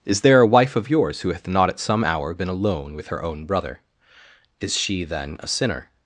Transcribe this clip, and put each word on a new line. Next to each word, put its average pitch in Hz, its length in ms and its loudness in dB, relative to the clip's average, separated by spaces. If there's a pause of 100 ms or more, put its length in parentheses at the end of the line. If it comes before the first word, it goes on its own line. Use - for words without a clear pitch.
Is 101 180 -2
there 135 200 8
a 117 60 8
wife 123 280 4
of 110 140 -4
yours 131 320 0
who 92 80 -2
hath 87 180 -6
not 92 220 4
at - 100 -8
some 110 240 0
hour 78 300 -2
been 87 140 -4
alone 92 480 -4
with 76 120 -12
her - 140 -8
own 78 240 -8
brother? 78 360 -4 (760)
Is 90 160 -6
she 92 280 -4
then 76 380 -8
a - 60 -12
sinner? - 440 -4 (140)